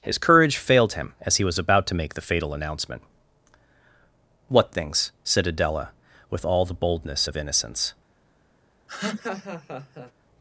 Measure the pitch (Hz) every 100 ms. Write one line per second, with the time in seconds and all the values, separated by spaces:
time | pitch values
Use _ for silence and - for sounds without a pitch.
0 | 104 - - 165 160 - - 127 113 78
1 | 67 - - - 95 85 85 98 - 90
2 | 76 - - 87 76 73 76 78 - 60
3 | _ _ _ _ _ _ _ _ _ _
4 | _ _ _ _ _ 127 - - 76 73
5 | - _ - - 87 80 78 78 60 _
6 | _ - _ 101 82 90 90 87 87 85
7 | 76 71 - 73 73 - 57 - - -
8 | _ _ _ _ _ _ _ _ _ -
9 | 208 220 233 196 196 170 - 135 139 147
10 | 123 _ _ _